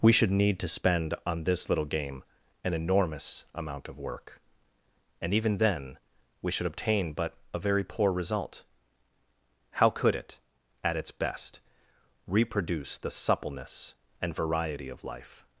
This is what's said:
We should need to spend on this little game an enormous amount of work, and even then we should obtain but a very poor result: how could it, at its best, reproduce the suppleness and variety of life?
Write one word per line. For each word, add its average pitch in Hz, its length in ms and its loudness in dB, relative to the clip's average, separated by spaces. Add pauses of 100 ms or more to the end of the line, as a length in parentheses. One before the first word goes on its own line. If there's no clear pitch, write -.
We 113 100 10
should 104 200 6
need 101 280 4
to 90 80 -2
spend 85 460 2 (120)
on 85 180 -2
this 90 260 0
little 80 160 2
game 71 380 -4 (400)
an 90 100 0
enormous 82 800 0
amount 73 340 -8
of 67 120 -12
work, 65 420 -10 (800)
and 90 120 0
even 107 240 2
then 80 400 0 (440)
we 92 100 0
should - 140 -2
obtain 87 480 0
but 82 240 -4 (160)
a 90 60 -4
very 101 240 2
poor 98 280 0
result: 90 520 -4 (1080)
how 113 200 6
could - 240 2
it, - 240 -12 (440)
at 82 140 0
its - 140 -6
best, - 480 -6 (680)
reproduce 90 720 0
the 73 140 -6
suppleness - 840 -2 (260)
and 87 140 -2
variety 80 540 -2
of 64 140 -12
life? 62 420 -12 (160)